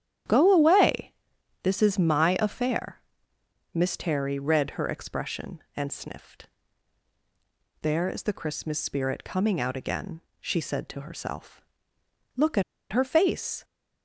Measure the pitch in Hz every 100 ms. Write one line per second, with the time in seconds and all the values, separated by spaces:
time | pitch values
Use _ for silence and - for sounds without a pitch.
0 | _ _ - 240 359 370 302 392 285 -
1 | - _ _ _ _ _ 185 196 214 196
2 | 165 147 165 185 214 - 247 226 - -
3 | _ _ _ _ _ _ _ 165 180 -
4 | 175 147 139 139 139 156 143 - 147 143
5 | - - 139 - - 156 _ - 143 -
6 | - - - - - _ _ _ _ _
7 | _ _ _ _ _ _ _ _ 160 156
8 | 185 196 - - 156 - 156 151 - 139
9 | 131 127 - 185 214 175 123 131 - 85
10 | - 160 _ _ - 170 - 131 - 143
11 | 143 - - 73 - - _ _ _ _
12 | _ _ _ - 311 214 - _ _ 220
13 | 262 311 381 - - - _ _ _ _